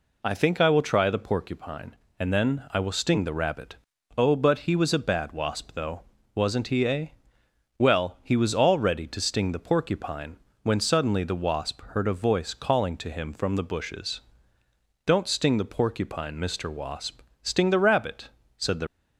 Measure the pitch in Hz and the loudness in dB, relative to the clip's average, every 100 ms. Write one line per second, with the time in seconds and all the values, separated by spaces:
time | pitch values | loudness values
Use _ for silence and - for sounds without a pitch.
0 | _ _ 101 101 156 175 165 151 147 104 | _ _ -6 2 2 4 4 4 4 2
1 | 98 104 - 95 - 80 - 76 90 - | 2 0 -2 -2 -2 -12 -10 -12 -12 -18
2 | _ _ 92 98 120 139 - 98 95 - | _ _ 0 2 2 -2 -4 -2 -2 -2
3 | - 170 82 78 80 73 65 - _ _ | 0 0 0 -2 -4 -4 -14 -20 _ _
4 | _ - 127 143 143 143 - 170 160 160 | _ 0 2 4 4 2 0 0 2 0
5 | 117 85 76 78 76 - - - 78 85 | 0 -2 -4 -4 -4 -6 -10 -8 -6 -8
6 | - _ _ - 104 120 120 127 120 143 | -14 _ _ 0 0 0 -2 0 0 -2
7 | 156 _ _ _ _ _ _ _ 127 98 | -6 _ _ _ _ _ _ _ 4 4
8 | 90 - - 120 113 107 143 185 101 82 | 2 -8 0 2 4 4 4 4 2 0
9 | 78 - - 107 95 85 - 170 - 95 | -6 -6 -4 -2 -2 -4 0 0 0 -6
10 | - 73 73 - _ _ 113 107 - 160 | -6 -8 -12 -16 _ _ 0 0 2 2
11 | 131 98 87 90 85 78 - - - 107 | 2 0 0 -2 0 -2 -4 -12 -6 -2
12 | 101 90 117 101 80 - - 131 95 80 | -2 0 0 0 -2 -6 0 2 0 -4
13 | - 80 78 - 98 98 90 85 - - | -8 -8 -8 -4 0 0 -2 -6 -6 -10
14 | - - _ _ _ _ _ _ _ _ | -10 -10 _ _ _ _ _ _ _ _
15 | - 180 190 - 151 117 95 - 117 - | 0 0 0 0 2 2 -2 -2 -2 -2
16 | 95 - 78 76 87 - 82 73 67 73 | -8 -6 -8 -6 -6 -4 -8 -8 -10 -10
17 | - - _ _ - - 185 185 202 196 | -12 -14 _ _ -2 2 4 4 4 2
18 | - - - _ _ _ - 85 80 _ | -2 -12 -20 _ _ _ -4 -2 -4 _
19 | _ | _